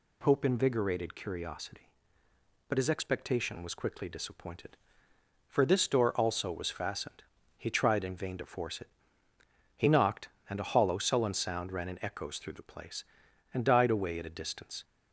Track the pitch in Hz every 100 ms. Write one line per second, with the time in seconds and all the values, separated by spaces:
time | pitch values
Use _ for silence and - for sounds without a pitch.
0 | _ _ 147 139 139 120 131 117 98 90
1 | 87 - - 92 85 80 - - _ _
2 | _ _ _ _ _ _ _ 127 127 151
3 | - 127 - 123 - 98 87 - - -
4 | 90 85 - - 87 87 - - _ _
5 | _ _ _ _ _ - 135 190 - 135
6 | 120 - 113 - 95 82 - - 95 101
7 | - - _ _ _ _ 113 - 123 107
8 | 92 90 95 90 - - 80 - - _
9 | _ _ _ _ _ _ _ _ 135 151
10 | 98 - - _ - 101 98 123 98 92
11 | - 127 110 98 - 87 92 92 87 90
12 | 101 - 73 - - 71 - - - -
13 | - _ _ _ _ 131 117 123 123 107
14 | 92 82 80 80 - - - - - _
15 | _